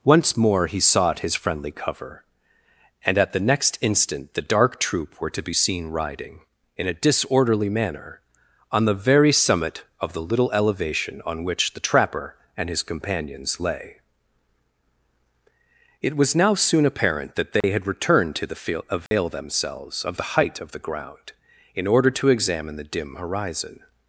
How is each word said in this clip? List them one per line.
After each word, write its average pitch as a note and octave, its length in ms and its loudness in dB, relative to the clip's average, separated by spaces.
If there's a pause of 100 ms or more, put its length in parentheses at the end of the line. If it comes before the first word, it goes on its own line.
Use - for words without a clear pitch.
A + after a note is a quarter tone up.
Once D#3 320 6
more G#2 320 2
he G2 120 -4
sought F2 400 2
his E2+ 160 -4
friendly D2 360 -4
cover, - 520 -10 (800)
and F#2+ 120 2
at G2 160 2
the F#2+ 60 0
next B2+ 420 2
instant E2 520 -2
the - 80 -4
dark A2 380 2
troop - 420 -4
were D#2+ 80 -4
to - 140 -8
be E2+ 100 -8
seen E2+ 360 -2
riding, D#2 520 -6 (380)
in F2+ 100 -4
a F2 60 -2
disorderly A#2 720 2
manner, F#2+ 540 -4 (500)
on A2 140 2
the G#2 80 4
very C#3 380 6
summit E2 520 0 (160)
of E2 140 -4
the E2 80 -6
little A#2 300 0
elevation F#2+ 760 -2
on E2 180 -6
which - 300 -4
the - 60 -14
trapper D2+ 560 0 (200)
and E2+ 140 -4
his D#2+ 120 -4
companions D2+ 800 -6
lay. E2+ 380 -4 (2000)
It D#3 140 -2
was C#3 180 2
now G3 200 4
soon D#3+ 320 4
apparent D2+ 500 0
that - 160 -2
they G2+ 200 2
had G2+ 140 -2
returned F#2+ 500 2
to E2 100 -4
the D#2 100 -8
field - 340 -6
avail F2+ 380 0
themselves C#2+ 800 -8
of F2 100 -4
the - 80 -6
height - 380 0
of - 100 -14
the - 80 -10
ground, D2 540 -10 (420)
in F#2 100 -4
order B2 240 6
to C3+ 200 2
examine D#2+ 480 0
the D2+ 80 -10
dim D2 300 -6
horizon. F2 680 -8 (260)